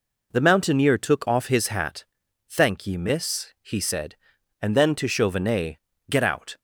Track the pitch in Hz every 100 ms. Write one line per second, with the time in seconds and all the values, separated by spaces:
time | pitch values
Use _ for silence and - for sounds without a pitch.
0 | _ _ _ 123 156 190 185 139 143 120
1 | - 147 - 123 - 123 - 104 78 -
2 | _ _ _ _ _ - 143 92 - 90
3 | 90 156 - - - _ - 107 - 87
4 | 76 - _ _ _ _ 107 110 151 147
5 | 127 - 104 90 98 110 80 78 _ _
6 | - 139 113 73 - -